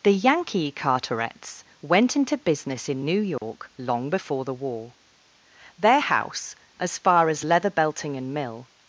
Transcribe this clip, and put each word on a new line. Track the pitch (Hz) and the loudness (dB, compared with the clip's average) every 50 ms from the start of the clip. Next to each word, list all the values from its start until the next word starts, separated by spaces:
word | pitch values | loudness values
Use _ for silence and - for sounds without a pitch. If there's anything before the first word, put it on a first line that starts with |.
| - | 6
The | 208 202 | 4 4
Yankee | 196 190 254 294 349 339 - - 190 156 143 | 6 4 2 2 2 -2 -2 -2 -2 -2 -4
Carterets | - - - 143 127 127 - - 123 113 113 113 - _ - - - - - _ _ _ - | -6 -4 0 0 0 0 0 -2 -2 -2 -2 -4 -6 _ -18 -18 -18 -18 -20 _ _ _ 0
went | 143 170 196 247 240 - | 2 4 4 4 4 2
into | 285 269 - 302 | 0 0 0 -2
business | 262 _ 180 151 - - 139 131 120 - - | -2 _ -2 -2 0 -2 -8 -8 -6 -6 -6
in | 139 131 139 | -6 -4 -2
New | 151 175 208 | -2 -2 -2
York | 214 196 160 123 110 113 - _ - - _ | -2 -2 -4 -6 -6 -8 -10 _ -18 -20 _
long | - 127 123 120 120 127 143 | -10 -4 -4 -4 -2 -2 -2
before | 175 190 - - 147 131 131 | -2 -4 -2 -4 -4 -4 -4
the | 135 131 | -6 -6
war. | 123 139 135 120 113 113 120 _ _ _ _ _ _ _ _ _ _ _ _ _ _ - - _ | -6 -6 -6 -6 -8 -10 -14 _ _ _ _ _ _ _ _ _ _ _ _ _ _ -20 -20 _
Their | - 175 214 254 | 2 4 4 4
house, | 294 - - 151 110 - - - - - - - _ _ _ _ - | 4 2 2 0 0 0 -4 -8 -10 -12 -12 -16 _ _ _ _ -6
as | - 175 - - | -6 -6 -6 0
far | - 190 175 170 165 160 | 2 4 6 6 4 4
as | 156 143 | 2 -2
Leather | 147 151 170 175 175 202 | 0 2 2 2 2 2
Belting | - 165 156 156 147 - - 147 139 | 2 2 2 2 0 -4 -8 -8 -6
and | 131 131 131 139 | -6 -6 -6 -6
Mill | 151 139 120 113 117 127 _ _ _ _ | -6 -6 -6 -8 -12 -16 _ _ _ _